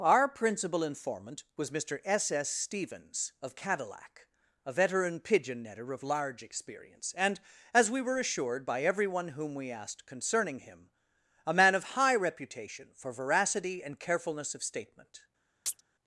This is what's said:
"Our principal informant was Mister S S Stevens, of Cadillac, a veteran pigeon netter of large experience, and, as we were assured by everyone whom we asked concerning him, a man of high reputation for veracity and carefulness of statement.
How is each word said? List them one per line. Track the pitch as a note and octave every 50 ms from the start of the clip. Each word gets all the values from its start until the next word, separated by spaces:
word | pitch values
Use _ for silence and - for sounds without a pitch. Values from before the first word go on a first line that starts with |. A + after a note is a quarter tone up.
"Our | F#3+ D#3+ F#3 B3 C#4
principal | C4 - - A3 A3+ G#3 G#3 - F3 E3 E3+ D#3+
informant | D3+ D3 - - C#3 A2 F#2 G2 A2+ D3 - - _ _
was | - D3+ B2
Mister | C#3 D#3 C#3+ - D3 C3+ -
S | F#3+ G3+ G#3 - -
S | E3+ C#3+ C#3+ -
Stevens, | - - - - - G3+ E3+ - A2+ F2+ - - - - - - _ _
of | - C3 -
Cadillac, | - - G3 F#3 D3 B2 G#2 - - - - _ - - _ _ _ _ _ _ _ _
a | C3+ B2
veteran | D#3+ F#3 F#3+ F#3 F#3+ F#3 F3 E3+ D#3+
pigeon | _ - A3 F3+ B2 B2+ B2 A#2+ A#2
netter | A2 G2+ G#2 A#2+ B2+ C3+
of | B2
large | C#3 C3+ D3 D3 C#3+ C#3 B2+ A2+
experience, | A#2 G#2 - - - - G#2+ - - - - - - - -
and, | F3 F#3+ G3+ G3+ - _ - - - - -
as | - A#3+ A#3 G#3
we | A#3+ C4+
were | B3+ B3 C4
assured | C4 B3 - - F3+ C#3 A#2+ A#2+ C#3 C3
by | C3+ A#2+ B2+
everyone | C#3+ F3 F#3 G3 G#3 G3 F3+ F3+ F3 E3+ C3
whom | C#3+ D#3 D3+ C#3+
we | C#3 C3+ B2+
asked | A#2+ A2 G#2 - - - _
concerning | - C3+ B2 - - - A3+ G#3+ E3 C#3 A#2
him, | - A2+ F#2 E2+ F2+ _ _ _ _ _ _ _ _ _ _ _ _
a | D#3+ E3
man | F3+ F#3+ F#3+ F#3+
of | F#3+ F3+ - -
high | B3 C4+ C4 B3+
reputation | A3 F#3 D#3+ - - C#3 - - B2 G#2+ G#2 - - C3+ - _
for | - - C3 A#2
veracity | A#2+ C3 C3+ D#3 F#3 G3+ F#3+ - G#3+ F3 F#3 F#3 F3+ -
and | C#3+ C#3+ _
carefulness | - - E3+ E3 - E3+ D#3 D3 C#3+ - -
of | C3+ -
statement. | - - B2+ G#2+ _ _ - - _ - - - _ _ _ _ _ _ _ _ - - _ _ _ _ _ _